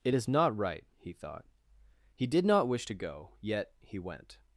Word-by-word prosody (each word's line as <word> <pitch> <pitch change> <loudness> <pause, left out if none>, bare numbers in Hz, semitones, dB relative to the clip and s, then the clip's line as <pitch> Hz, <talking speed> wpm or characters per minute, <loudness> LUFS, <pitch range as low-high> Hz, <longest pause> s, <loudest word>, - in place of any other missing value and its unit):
It 125 +1 +3
is 125 -3 +1
not 145 -2 +4
right,' 105 -2 -3
he - - -13
thought. - - -13 0.7
He 125 - -1
did 170 +9 +3
not 205 -10 +6
wish 120 -1 -2
to 110 - -6
go, 95 - -10
yet 105 0 -3
he 100 -3 -11
went. 90 -1 -12
120 Hz, 195 wpm, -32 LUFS, 105-140 Hz, 0.7 s, not